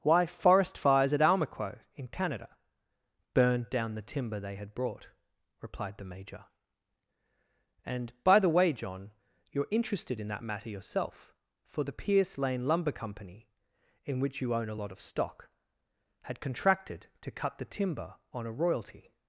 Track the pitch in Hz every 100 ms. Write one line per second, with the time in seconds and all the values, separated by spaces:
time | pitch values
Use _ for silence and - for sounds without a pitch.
0 | 147 170 175 - 180 190 180 - 143 135
1 | 139 143 156 190 151 - 101 113 _ -
2 | 131 - 180 113 - _ _ _ _ _
3 | _ _ _ - 123 123 117 123 113 110
4 | 107 143 120 104 98 98 104 - 127 -
5 | - _ _ _ _ _ 113 - 101 101
6 | 95 90 98 92 - _ _ _ _ _
7 | _ _ _ _ _ _ _ _ - 123
8 | 120 - - 208 190 160 180 131 104 92
9 | 101 _ _ _ _ 139 143 226 233 196
10 | - 110 104 107 110 104 113 98 - 196
11 | - - - _ _ _ _ - 135 -
12 | - 196 190 - 135 127 127 170 156 -
13 | 107 101 95 104 _ _ _ _ _ _
14 | - 127 135 - 123 117 110 107 104 98
15 | - - 87 - - _ _ _ _ _
16 | _ _ - 120 135 123 196 190 - 87
17 | - _ - - 139 - - - 196 127
18 | 85 - _ 123 113 113 175 139 104 110
19 | _ _